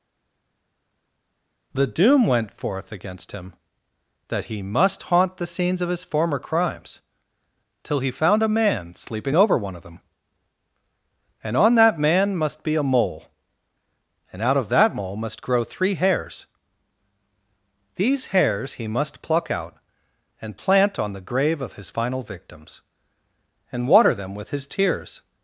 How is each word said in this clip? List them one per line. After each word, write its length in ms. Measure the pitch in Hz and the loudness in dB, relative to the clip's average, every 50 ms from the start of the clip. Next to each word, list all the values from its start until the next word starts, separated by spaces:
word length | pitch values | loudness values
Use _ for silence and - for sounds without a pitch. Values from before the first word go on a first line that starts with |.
| _ _ _ _ _ _ _ _ _ _ _ _ _ _ _ _ _ _ _ _ _ _ _ _ _ _ _ _ _ _ _ _ _ _ - | _ _ _ _ _ _ _ _ _ _ _ _ _ _ _ _ _ _ _ _ _ _ _ _ _ _ _ _ _ _ _ _ _ _ -2
The 140 | 131 139 | -2 -2
doom 400 | 123 - - 185 247 285 277 233 | 0 2 2 4 6 6 6 4
went 240 | 151 123 120 110 101 | 4 2 2 0 -4
forth 400 | _ - - 113 95 95 - - | _ -6 -6 -4 -4 -4 -6 -8
against 400 | 110 92 - 98 92 87 - - | -12 -10 -8 -10 -10 -10 -12 -10
him 220 | - 98 90 92 - _ _ _ _ _ _ _ _ _ _ _ _ _ _ | -10 -10 -10 -12 -16 _ _ _ _ _ _ _ _ _ _ _ _ _ _
that 180 | _ 123 104 95 | _ -4 -4 -4
he 160 | - 110 104 | -4 -6 -6
must 420 | 95 98 104 127 175 190 - - - | -6 -2 0 2 2 2 0 -6 -4
haunt 340 | - 175 175 185 180 - | 0 2 2 2 0 -2
the 100 | - 175 | -8 -8
scenes 340 | - - - 175 180 185 170 | -8 -4 -2 -2 -2 0 -2
of 80 | 180 170 | -2 -4
his 160 | 180 170 - | -4 -6 -6
former 340 | _ - 151 165 170 151 127 | _ -2 0 0 0 -2 -4
crimes, 640 | - - 160 165 180 151 87 - - - - - _ _ _ _ _ _ _ _ _ _ _ _ _ _ _ _ _ | -4 -2 -2 -2 0 -2 -4 -8 -14 -18 -20 -20 _ _ _ _ _ _ _ _ _ _ _ _ _ _ _ _ _
till 160 | - 151 135 | -4 -2 -2
he 120 | 131 131 | -2 -4
found 300 | - - 160 170 202 214 | -2 0 2 2 4 2
a 60 | 220 | 2
man 480 | 220 214 226 226 208 135 98 85 85 87 | 0 0 2 2 2 0 0 -4 -8 -14
sleeping 400 | - - - 117 110 - 139 139 | -16 -8 -6 -6 -4 -2 2 4
over 240 | 165 208 214 175 | 4 4 4 4
one 160 | 123 104 98 90 | 0 0 -4 -6
of 80 | 87 | -8
them, 200 | - 87 80 - _ _ _ _ _ _ _ _ _ _ _ _ _ _ _ _ _ _ _ _ _ _ _ _ _ _ _ _ | -12 -14 -16 -16 _ _ _ _ _ _ _ _ _ _ _ _ _ _ _ _ _ _ _ _ _ _ _ _ _ _ _ _
and 160 | - 110 110 | -8 -2 0
on 160 | 131 175 226 247 | 2 4 4 6
that 240 | 233 226 226 180 | 6 6 4 4
man 380 | 156 147 151 165 185 196 202 196 | 2 2 2 2 2 2 0 0
must 260 | 170 156 147 - _ | -2 -2 -2 -4 _
be 140 | _ 151 156 | _ -2 -2
a 80 | 156 143 | 0 2
mole, 420 | 135 131 123 110 92 78 78 - _ _ _ _ _ _ _ _ _ _ _ _ _ _ _ _ _ _ _ _ _ | 4 4 4 4 2 -2 -10 -16 _ _ _ _ _ _ _ _ _ _ _ _ _ _ _ _ _ _ _ _ _
and 80 | - 92 | -8 -2
out 180 | 107 123 139 | 0 2 2
of 120 | 139 113 95 | 2 2 2
that 240 | 117 143 208 220 143 | 4 4 4 4 2
mole 220 | 113 95 92 98 | -4 -6 -4 -4
must 260 | 107 113 110 - - | -4 -6 -6 -8 -8
grow 220 | - - 127 120 117 | -2 0 0 0 0
three 320 | - - - 180 202 196 | -2 -4 -2 -2 -2 0
hairs. 500 | 135 170 190 170 101 78 - - - - _ _ _ _ _ _ _ _ _ _ _ _ _ _ _ _ _ _ _ _ _ _ _ _ _ _ _ _ _ _ | 0 0 0 0 -2 -4 -8 -14 -16 -18 _ _ _ _ _ _ _ _ _ _ _ _ _ _ _ _ _ _ _ _ _ _ _ _ _ _ _ _ _ _
These 320 | - 196 247 277 262 - | -2 0 0 0 -2 -4
hairs 460 | - - 190 156 117 101 101 120 139 - | 0 2 2 2 2 2 -2 -4 -8 -8
he 120 | - 113 | -8 -6
must 380 | 110 110 123 147 - - - - | -2 -2 -2 -2 -2 -6 -14 -4
pluck 260 | - 160 170 - - | 0 0 0 0 -2
out 280 | 110 87 82 82 _ _ _ _ _ _ _ _ _ _ _ _ _ _ | -4 -4 -4 -10 _ _ _ _ _ _ _ _ _ _ _ _ _ _
and 200 | 110 110 107 | -10 -10 -10
plant 420 | - - - 190 196 196 208 - - | -6 0 4 4 4 4 2 0 -4
on 140 | 110 104 98 | -4 -4 -6
the 80 | 95 | -10
grave 400 | 92 - 120 127 143 156 165 143 | -8 -4 -2 0 0 0 -2 -2
of 140 | 135 101 - | -6 -10 -10
his 140 | - - | -14 -16
final 360 | - _ 117 117 123 131 131 | -8 _ -4 -2 -2 -4 -6
victims, 580 | 120 - 98 85 _ - 87 78 73 - - - _ _ _ _ _ _ _ _ _ _ _ _ _ _ _ _ _ _ | -6 -8 -12 -12 _ -18 -20 -18 -18 -20 -20 -20 _ _ _ _ _ _ _ _ _ _ _ _ _ _ _ _ _ _
and 160 | - 123 123 | -6 -4 2
water 280 | 127 160 214 233 185 123 | 6 6 6 6 6 2
them 200 | 95 95 95 98 | 0 -4 -6 -6
with 160 | 104 104 - | -8 -6 -4
his 160 | - 143 139 | -4 -6 -6
tears. 540 | - - - 196 185 127 82 80 - - - _ _ _ _ | -6 -2 0 0 0 0 -2 -6 -12 -16 -18 _ _ _ _